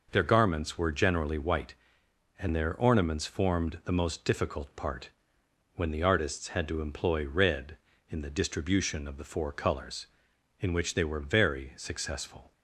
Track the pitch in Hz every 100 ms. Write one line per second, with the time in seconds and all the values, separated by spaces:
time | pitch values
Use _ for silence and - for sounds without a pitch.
0 | _ 104 85 113 107 78 76 - 85 76
1 | 98 87 73 78 76 80 65 - _ _
2 | _ _ _ - 98 80 80 - 123 117
3 | 85 78 - - 95 87 82 - - 90
4 | 85 - - 117 82 - 73 - 76 65
5 | - _ _ _ _ _ _ - 82 78
6 | 87 90 73 - - 92 78 80 76 76
7 | 92 80 71 76 95 69 67 - _ _
8 | _ 82 71 76 - - 73 95 - 78
9 | 71 71 76 90 73 - 92 67 - -
10 | - _ _ _ _ _ 95 85 85 -
11 | 80 76 71 110 92 67 67 - - 78
12 | - 67 - - - _